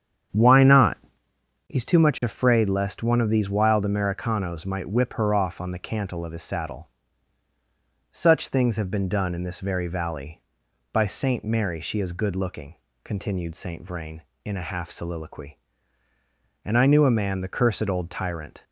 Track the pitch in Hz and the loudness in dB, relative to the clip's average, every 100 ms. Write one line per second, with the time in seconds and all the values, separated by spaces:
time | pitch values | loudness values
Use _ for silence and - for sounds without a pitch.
0 | _ _ _ 104 120 131 135 139 104 - | _ _ _ 4 8 8 8 8 6 0
1 | _ _ _ _ _ _ _ 131 - 170 | _ _ _ _ _ _ _ -4 2 4
2 | 156 - 113 - 127 117 101 98 98 - | 4 2 -6 0 4 4 4 2 -2 -2
3 | 117 120 110 110 98 101 110 107 98 104 | 0 0 2 0 0 2 2 2 2 0
4 | 101 95 113 110 90 85 98 95 76 110 | -2 -2 -4 -2 -2 -6 -6 -6 -2 0
5 | 123 - 107 104 92 - 90 87 - 110 | 0 0 0 2 0 -4 -8 -8 -6 -6
6 | 98 87 85 82 - 90 80 67 - _ | -4 -6 -6 -6 -6 -6 -6 -10 -16 _
7 | _ _ _ _ _ _ _ _ _ _ | _ _ _ _ _ _ _ _ _ _
8 | _ - 170 160 - 135 123 107 95 101 | _ 0 2 4 2 0 2 0 -2 -2
9 | 95 101 92 87 90 - 98 92 87 87 | 0 0 -2 -2 -6 -4 -4 -2 -2 -4
10 | 85 78 71 - _ _ _ _ _ 110 | -4 -6 -10 -14 _ _ _ _ _ -2
11 | 107 - 135 123 107 113 101 82 - 107 | 0 0 -2 -2 -2 0 0 -4 -4 -2
12 | 92 87 104 92 92 - 71 - _ _ | -4 -2 -2 -2 -4 -6 -14 -18 _ _
13 | - 101 - 95 85 82 92 85 90 87 | -8 -6 -4 -4 -4 -6 -8 -8 -8 -8
14 | 78 80 _ _ 104 98 80 92 85 - | -8 -12 _ _ -8 -6 -6 -8 -8 -8
15 | 85 82 78 - 71 - _ _ _ _ | -6 -6 -8 -12 -14 -16 _ _ _ _
16 | _ _ _ _ _ _ - 117 135 147 | _ _ _ _ _ _ -2 2 4 6
17 | 143 113 101 95 92 - 120 - 98 92 | 4 4 0 -2 -4 0 0 0 -2 -2
18 | 85 - 92 82 73 - _ | -4 -6 -6 -6 -10 -18 _